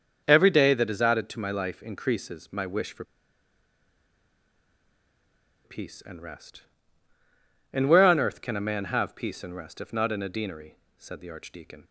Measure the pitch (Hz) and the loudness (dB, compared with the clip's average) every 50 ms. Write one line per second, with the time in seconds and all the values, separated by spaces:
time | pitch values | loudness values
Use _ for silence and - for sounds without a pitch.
0 | _ _ _ _ _ - 147 156 180 196 151 151 139 139 139 113 120 107 107 101 | _ _ _ _ _ 6 6 8 8 6 6 8 6 6 6 4 2 -2 0 2
1 | 117 117 117 113 107 - - 117 104 98 101 98 95 92 87 - - 113 104 - | 2 4 4 2 0 -4 -8 -6 -4 -4 -2 -2 -4 -4 -6 -10 -12 -12 -12 -4
2 | - 135 120 104 - - 87 78 - _ - 101 95 92 92 104 92 - - - | -2 -2 -2 -2 -4 -10 -14 -14 -14 _ -8 -8 -6 -4 -4 -6 -6 -6 -10 -14
3 | - _ _ _ _ _ _ _ _ _ _ _ _ _ _ _ _ _ _ _ | -16 _ _ _ _ _ _ _ _ _ _ _ _ _ _ _ _ _ _ _
4 | _ _ _ _ _ _ _ _ _ _ _ _ _ _ _ _ _ _ _ _ | _ _ _ _ _ _ _ _ _ _ _ _ _ _ _ _ _ _ _ _
5 | _ _ _ _ _ _ _ _ _ _ _ _ _ _ - 113 98 82 - - | _ _ _ _ _ _ _ _ _ _ _ _ _ _ -10 -10 -10 -10 -12 -18
6 | - - 95 82 82 85 73 - - - _ - _ _ _ _ _ _ _ _ | -18 -16 -16 -14 -14 -14 -14 -16 -20 -20 _ -20 _ _ _ _ _ _ _ _
7 | _ _ _ _ _ _ _ _ _ _ _ _ _ _ - 135 135 139 160 180 | _ _ _ _ _ _ _ _ _ _ _ _ _ _ -4 -2 4 6 6 8
8 | 196 185 170 151 127 104 - - - - 113 101 101 107 107 104 98 85 - 120 | 8 6 4 4 0 -2 -4 -6 -8 -6 -6 -4 -4 -4 -4 -4 -6 -4 -2 -2
9 | 101 - _ - - 107 90 - - 90 90 90 80 80 - - 98 - - 113 | -2 -4 _ -8 -8 -8 -6 -8 -12 -10 -10 -12 -12 -14 -12 -14 -12 -8 -2 -2
10 | 110 110 110 98 98 95 90 110 107 98 85 78 78 78 _ _ _ _ _ _ | -2 -2 -2 -4 -6 -6 -6 -6 -6 -6 -8 -12 -16 -18 _ _ _ _ _ _
11 | - - 90 76 90 87 80 78 - - - 90 78 _ - 76 - _ | -14 -14 -14 -12 -12 -12 -12 -12 -14 -16 -16 -16 -16 _ -18 -20 -20 _